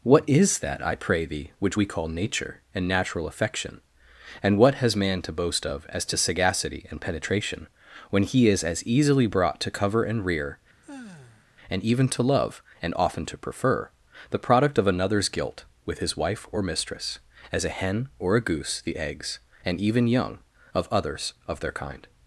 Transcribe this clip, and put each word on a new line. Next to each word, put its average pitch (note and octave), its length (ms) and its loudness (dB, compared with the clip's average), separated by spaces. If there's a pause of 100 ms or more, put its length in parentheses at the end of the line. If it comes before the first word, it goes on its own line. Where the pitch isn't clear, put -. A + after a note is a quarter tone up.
What C#3 220 6
is C#3+ 340 4
that, - 240 -4
I D#2+ 120 0
pray E2 300 0
thee, D2 340 -8
which G2 180 0
we G#2 100 2
call E2 220 -4
nature, E2 540 -6 (120)
and F#2 140 -2
natural F2+ 400 0
affection? - 540 -4 (600)
And G2+ 160 4
what B2+ 180 8
has A#2 200 2
man F#2+ 280 0
to F2 100 -8
boast E2+ 340 -4
of D2 220 -6
as F2+ 160 -6
to - 120 -4
sagacity F2 720 0
and D#2 120 -10
penetration, - 680 -4 (420)
when G2 140 4
he A#2+ 240 6
is G2 160 6
as E2+ 220 -4
easily C3+ 420 4
brought F2+ 320 0
to - 140 -6
cover G#2 320 0
and G#2+ 200 -2
rear, D2+ 340 -2 (1120)
and F#2+ 100 -2
even A#2+ 280 2
to - 140 -2
love, A#2+ 380 0 (200)
and F2 160 -4
often E2+ 300 0
to - 100 -10
prefer, - 540 -2 (400)
the G#2+ 100 -2
product C3+ 360 4
of G2+ 120 4
another's F#2+ 400 2
guilt - 360 -6 (200)
with - 160 -6
his F2 160 -4
wife E2+ 340 -2
or G#2+ 120 -2
mistress, - 580 -6 (320)
as F2+ 120 -2
a D2 80 -2
hen G#2 360 -2 (100)
or F#2+ 160 2
a B2 60 4
goose D#2 440 -4
the E2+ 120 -4
eggs, D2 420 -8 (260)
and F2+ 140 -2
even A#2 300 2
young, A#2 300 0 (360)
of F2+ 160 -2
others D#2 420 -2 (140)
of E2+ 140 -6
their D2+ 120 -4
kind? C2+ 360 -12 (180)